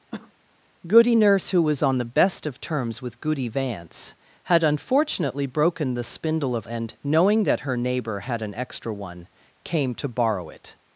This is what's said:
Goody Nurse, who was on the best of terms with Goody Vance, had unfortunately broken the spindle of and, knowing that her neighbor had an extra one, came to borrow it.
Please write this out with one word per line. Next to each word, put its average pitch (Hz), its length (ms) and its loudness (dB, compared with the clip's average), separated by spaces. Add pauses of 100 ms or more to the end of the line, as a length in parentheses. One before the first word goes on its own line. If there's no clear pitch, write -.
(880)
Goody 233 300 6
Nurse, 202 320 4
who 180 120 4
was 151 220 2
on 131 140 2
the 123 80 0
best 160 420 0
of 135 140 -8
terms 123 400 -4
with 123 180 -8
Goody 143 300 -2
Vance, 113 640 -6 (300)
had 170 180 4
unfortunately 151 800 0
broken 135 500 0
the 120 100 -2
spindle 151 500 -2
of 110 120 -4
and, 113 300 -6 (100)
knowing 185 380 4
that 139 200 2
her 135 140 -2
neighbor 120 440 -2
had 117 240 -4
an 104 100 -4
extra 117 400 -6
one, 90 340 -10 (360)
came 135 320 -2
to - 120 -6
borrow 110 420 -2
it. - 260 -18 (200)